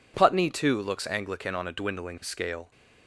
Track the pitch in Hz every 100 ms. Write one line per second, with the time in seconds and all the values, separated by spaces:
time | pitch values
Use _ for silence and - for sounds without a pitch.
0 | _ - 185 185 170 - 151 113 98 95
1 | - 104 98 92 95 92 90 82 101 95
2 | 90 85 - - 87 85 85 _ - -